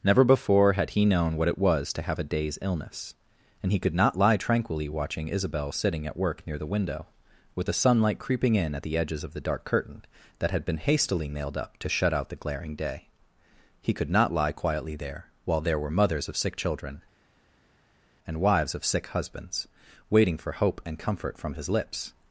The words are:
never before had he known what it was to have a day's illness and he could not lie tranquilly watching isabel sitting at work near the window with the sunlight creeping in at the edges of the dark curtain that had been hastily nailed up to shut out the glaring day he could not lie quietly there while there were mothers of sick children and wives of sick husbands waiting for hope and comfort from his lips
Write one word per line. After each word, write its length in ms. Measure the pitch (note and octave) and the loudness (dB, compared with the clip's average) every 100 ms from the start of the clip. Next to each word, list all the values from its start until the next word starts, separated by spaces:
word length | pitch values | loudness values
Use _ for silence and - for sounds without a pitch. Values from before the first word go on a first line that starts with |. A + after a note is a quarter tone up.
never 200 | G2+ G2+ | 6 6
before 500 | B2+ C3 - G2+ G2+ | 6 6 6 6 6
had 180 | F#2+ D#2 | 4 0
he 140 | G#2 | 2
known 320 | G#2 F#2 E2 D#2+ | 4 4 2 2
what 100 | D#2+ | 0
it 120 | - | 2
was 340 | F#2+ D#2 D2 | 2 2 0
to 80 | - | -6
have 160 | E2+ F2 | -4 -4
a 60 | |
day's 340 | D2+ D#2 D#2 - | -2 -2 -2 -4
illness 520 | G2 E2 - - - - _ _ _ _ | -4 -4 -6 -14 -16 -18 _ _ _ _
and 100 | F#2+ | 0
he 60 | G2 | 2
could 160 | F#2+ | 2
not 240 | E2+ G#2+ F#2 | 2 2 4
lie 180 | G2+ | 4
tranquilly 540 | G#2+ - A#2 A2+ D#2 D2+ | 4 2 0 0 -4 -4
watching 380 | D#2 D2 - D#2 | -4 -4 -4 -4
isabel 460 | F#2+ F#2 D2+ C#2+ | -2 -2 -4 -4
sitting 340 | - G#2 D#2+ D#2 | -2 -2 -2 -6
at 100 | - | -2
work 320 | F2+ D#2 - | -2 -2 -8
near 100 | D2+ | -6
the 120 | D#2 | -2
window 380 | G#2 F2+ D2+ - _ _ _ _ | -2 -2 -4 -10 _ _ _ _
with 140 | - F2+ | -4 -4
the 60 | |
sunlight 480 | - B2+ A#2+ A2 - | 2 4 4 4 0
creeping 340 | - B2+ B2+ | -2 0 4
in 220 | G#2+ D#2+ C#2+ | 2 2 -4
at 80 | |
the 160 | D#2 D#2+ | -2 -2
edges 260 | E2 D2+ | -2 -4
of 80 | D2+ | -6
the 80 | D2+ | -6
dark 240 | D#2 C#2+ | -4 -4
curtain 400 | - A2+ - C#2 - - - _ | 0 -2 -2 -16 -18 -20 -20 _
that 120 | E2+ | -2
had 140 | F2+ D#2 | 0 -2
been 120 | D#2+ | -2
hastily 520 | - D3+ - F2+ D2 | 0 0 0 -2 -2
nailed 260 | D2 C#2+ C#2+ | -4 -4 -4
up 220 | A1+ _ | -8 _
to 100 | D#2 | -6
shut 240 | - F2+ | 0 2
out 160 | D2+ C2+ | 0 -4
the 80 | D2+ | -6
glaring 400 | D2+ C#2+ D#2 D2+ | -6 -6 -8 -6
day 320 | D2+ C2+ _ _ _ _ _ _ _ _ | -6 -6 _ _ _ _ _ _ _ _
he 140 | - | -4
could 160 | G#2+ D2+ | -2 0
not 240 | G2 A#2 | 2 2
lie 180 | D#2+ D2+ | 2 0
quietly 440 | - E2+ D2+ D2 D#2 | 0 -2 -2 -4 -8
there 340 | C#2+ D2 - _ - | -8 -10 -16 _ -2
while 160 | D#2+ | 0
there 180 | D#2+ D2+ | 0 -2
were 100 | D2 | 0
mothers 380 | E2+ G2+ D2+ - | 2 2 2 -4
of 80 | - | -4
sick 220 | F#2+ - | -4 -4
children 440 | F2 D2+ C#2+ C#2+ _ _ _ _ _ _ _ _ _ _ _ _ - | -4 -4 -6 -12 _ _ _ _ _ _ _ _ _ _ _ _ -8
and 140 | D#2+ | 2
wives 340 | G2 F#2 D2 | 4 4 2
of 80 | - | -4
sick 240 | - F2 - | -2 -2 -2
husbands 580 | F2+ - - - - - _ - - _ | -4 -4 -10 -10 -10 -12 _ -20 -20 _
waiting 280 | G#2+ G2+ D#2 | 4 4 2
for 140 | - | -6
hope 300 | - G2+ - | 0 0 0
and 140 | E2 D#2 | -10 -6
comfort 380 | - G2 D2 - | -4 -4 -6 -6
from 160 | D#2+ | -8
his 160 | D2+ D2+ | -6 -2
lips 460 | G#2+ - - - _ _ | -2 -2 -10 -12 _ _